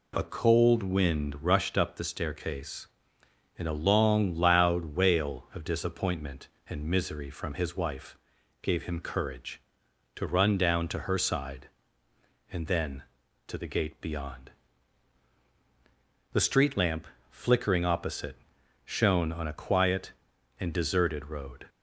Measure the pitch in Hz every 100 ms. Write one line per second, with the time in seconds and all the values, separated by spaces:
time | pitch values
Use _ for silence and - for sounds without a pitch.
0 | _ - - - 117 117 120 117 98 95
1 | 90 78 73 71 82 95 - 101 85 -
2 | 87 - 80 76 - 69 67 - - _
3 | _ _ _ _ _ - 82 76 85 104
4 | 110 107 98 82 87 87 87 87 82 76
5 | 95 85 71 65 - 87 80 82 87 -
6 | 95 85 73 67 - _ - 78 76 92
7 | 80 76 71 - 78 73 87 - 82 67
8 | - - _ _ _ _ - 87 - 85
9 | - - 73 64 - - _ _ _ _
10 | _ - 87 90 104 98 87 85 85 78
11 | - 95 - 78 67 67 - _ _ _
12 | _ _ _ _ _ 90 80 87 78 67
13 | - _ _ _ - 82 85 87 80 -
14 | 80 73 71 67 65 _ _ _ _ _
15 | _ _ _ _ _ _ _ _ _ _
16 | _ _ _ 107 - 135 139 110 87 82
17 | - _ _ - - 120 - 90 87 85
18 | - - 71 - _ _ _ _ - -
19 | 107 90 80 82 78 - - 95 92 95
20 | - _ _ _ _ _ 90 82 78 92
21 | 85 76 69 73 69 69 - _